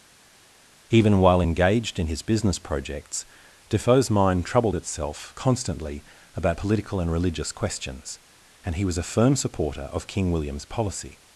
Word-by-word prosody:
Even 110 -4 +7
while 90 -1 +7
engaged 90 +6 +2
in 85 - -1
his 80 -3 -5
business 110 -5 0
projects - - -6 0.4
Defoe's 125 +2 +4
mind 95 -4 +3
troubled 110 -7 +2
itself 75 -3 -6
constantly 80 - -2 0.3
about 85 - -1
political 105 -1 -1
and 85 -1 -2
religious 85 0 -2
questions, 65 -2 -6 0.5
and 90 - -5
he 100 +2 -2
was 90 -1 -2
a 90 - -2
firm 120 +10 +4
supporter - - -3
of - - -6
King 95 -3 -1
William's 75 -4 -4
policy. - - -6
90 Hz, 145 wpm, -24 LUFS, 85-110 Hz, 0.5 s, Even